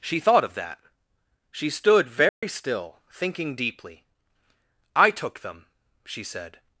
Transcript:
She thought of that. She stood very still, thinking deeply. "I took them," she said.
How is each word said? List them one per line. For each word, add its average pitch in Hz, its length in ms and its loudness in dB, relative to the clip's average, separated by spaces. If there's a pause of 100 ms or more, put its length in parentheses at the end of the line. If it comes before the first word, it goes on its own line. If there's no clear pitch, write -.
She 175 180 -4
thought 214 240 6
of 95 120 -8
that. 85 240 -10 (720)
She - 180 -6
stood 196 400 2
very 147 380 0
still, 101 520 -6 (120)
thinking 170 440 -6
deeply. 113 500 -8 (920)
"I 202 160 6
took - 300 -10
them," 85 260 -14 (360)
she - 200 -14
said. 87 360 -14 (200)